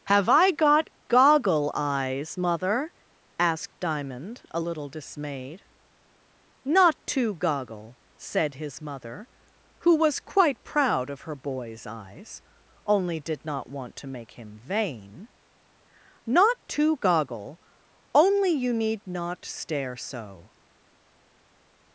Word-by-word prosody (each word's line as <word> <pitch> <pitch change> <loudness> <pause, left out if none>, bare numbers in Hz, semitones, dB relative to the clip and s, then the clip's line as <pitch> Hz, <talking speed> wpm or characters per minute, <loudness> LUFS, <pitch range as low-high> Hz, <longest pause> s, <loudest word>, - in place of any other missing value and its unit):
"Have 200 0 +4
I 345 +10 +7
got 305 -2 +4 0.2
goggle 245 - +5
eyes, 140 +1 -2
mother?" 185 - -1 0.5
asked 165 -2 -1
Diamond, 155 - -5
a 165 - -3
little 165 -3 -4
dismayed. 145 +1 -9 1.0
"Not 340 +3 +6
too 235 -7 -1
goggle," 125 -8 -4 0.2
said 150 -4 -2
his 150 0 -9
mother, 140 - -10 0.5
who 340 -2 +5
was 310 -2 +2
quite 335 - +2
proud 245 - +1
of 140 -1 -9
her 155 -2 -8
boy's 125 -5 -8
eyes, 110 - -13 0.4
only 180 -6 +1
did 155 +1 -6
not 140 -5 -6
want 135 -3 -10
to 140 - -10
make 120 -4 -11
him 110 -3 -16
vain. 155 - -5 1.0
"Not 385 - +5
too 305 0 +1
goggle; 155 - -1 0.5
only 390 +4 +5
you 250 -5 0
need 220 -2 -2
not 175 -1 -6
stare 135 -5 -5
so." 105 -9 -11
165 Hz, 115 wpm, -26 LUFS, -, 1.0 s, I